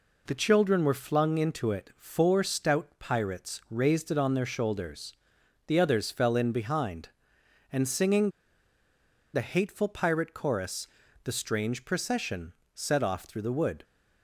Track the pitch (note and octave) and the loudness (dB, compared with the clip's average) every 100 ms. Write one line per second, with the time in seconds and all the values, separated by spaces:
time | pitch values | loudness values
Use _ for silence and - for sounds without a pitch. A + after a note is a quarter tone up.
0 | _ _ - C3+ - G#3+ G3 F#3+ D3+ C3 | _ _ -10 -4 4 6 6 4 4 2
1 | - D3 D#3 D#3+ D#3+ - A#2 G2 - _ | 0 2 2 2 0 0 -2 -2 -6 _
2 | - - E3+ F#3+ F#3 - D#3+ D3+ D3+ _ | -8 2 4 4 0 -2 0 0 -2 _
3 | - A#2+ G2+ F2+ - - _ A2+ C3+ D#3+ | -2 -2 0 -4 -10 -14 _ 0 2 2
4 | - D3 C3+ C3 B2+ - A2+ G2 E2+ D2+ | 0 0 2 0 -2 -2 -2 -2 -6 -10
5 | - _ _ _ _ _ - D#3 F3 A2+ | -18 _ _ _ _ _ -2 2 2 2
6 | - - A#2+ A#2+ A#2+ A#2 G#2+ D#3 A#2 E2 | -2 0 2 2 0 -2 -2 -4 -4 -8
7 | - _ _ _ _ _ _ C3+ C3 - | -16 _ _ _ _ _ _ -2 -2 0
8 | F#3+ G3+ G#3 - _ _ _ _ _ _ | 2 2 0 -4 _ _ _ _ _ _
9 | _ _ _ C#3 - F3 G3+ - G#3 - | _ _ _ -4 0 -2 -2 -2 -4 0
10 | F3 D#3+ D#3+ - D3+ G#2 F#2 - - _ | 0 2 -2 -4 -2 -2 -4 -10 -12 _
11 | _ _ - - - A2 A2 B2 - F3+ | _ _ -8 -6 -2 -2 0 -4 -4 -4
12 | - B3 - F#2 E2+ _ _ - - D3 | -2 -4 -4 -8 -8 _ _ -12 -2 0
13 | G#2+ F#2 - A2 G#2+ C3 C#3+ D#2 - _ | 0 -2 -6 -6 -4 0 -2 -4 -16 _
14 | _ _ | _ _